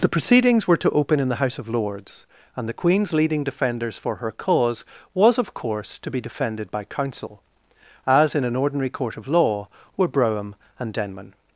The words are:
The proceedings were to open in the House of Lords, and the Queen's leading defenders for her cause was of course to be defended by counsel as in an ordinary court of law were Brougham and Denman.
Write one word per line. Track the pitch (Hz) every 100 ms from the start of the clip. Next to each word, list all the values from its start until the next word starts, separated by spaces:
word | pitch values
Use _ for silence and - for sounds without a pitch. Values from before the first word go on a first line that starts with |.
The | -
proceedings | 165 - 247 247 233 -
were | 170
to | 180
open | 151 143 147
in | 131
the |
House | 117 131 -
of | 110
Lords, | 117 104 98 98 - _ _ _
and | - 113
the |
Queen's | - 170 196 208
leading | 156 156 156
defenders | 139 - 127 120 117 -
for | -
her | 107 113
cause | - - 165 120 117 - - _
was | 185 220 247
of | 226
course | - 117 107 - -
to | -
be | 123
defended | 113 - 120 110 104
by | 107
counsel | 101 - 139 - 110 107 _ _ _ _ _ - -
as | 135 151
in | 147
an | 127
ordinary | 123 143 139 131
court | - 120
of | 113 107
law | 165 135 104 101 _ -
were | - 175
Brougham | 139 117 107 101 101 _ _
and | 117
Denman. | 104 101 95 104 _ _